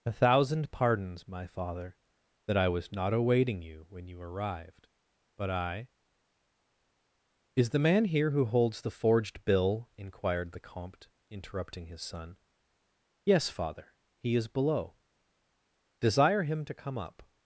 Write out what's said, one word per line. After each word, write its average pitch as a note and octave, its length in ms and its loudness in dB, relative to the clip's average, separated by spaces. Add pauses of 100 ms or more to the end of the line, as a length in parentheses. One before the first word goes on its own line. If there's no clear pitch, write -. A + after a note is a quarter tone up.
"A A#2 80 -4
thousand C#3 600 2
pardons, G2 560 0
my F2+ 180 -10
father, F2+ 500 -8 (520)
that G2+ 100 2
I F#2 100 6
was F2 240 -2
not G2 220 -2
awaiting A#2+ 480 2
you D#2+ 280 -14
when F2+ 180 -14
you F2+ 120 -14
arrived; F2 680 -8 (480)
but F#2+ 160 -4
I" F2+ 380 -4 (1700)
"Is B2 140 4
the D3 80 -2
man E3+ 280 4
here D#3 260 2
who C#3+ 140 2
holds A#2 360 2
the - 80 -6
forged A2+ 560 2
bill?" G2+ 520 2
inquired F2+ 560 -4
the F2+ 60 -12
comte, - 500 -14 (200)
interrupting F#2 560 -10
his E2+ 160 -14
son. E2+ 360 -12 (880)
"Yes, F#3+ 240 4
father, - 460 -8 (220)
he A#2+ 180 0
is A2+ 120 2
below." C3+ 480 -2 (1040)
"Desire C#3+ 440 4
him D3+ 220 -4
to C#3+ 80 -10
come C3+ 240 -8
up." - 320 -10 (160)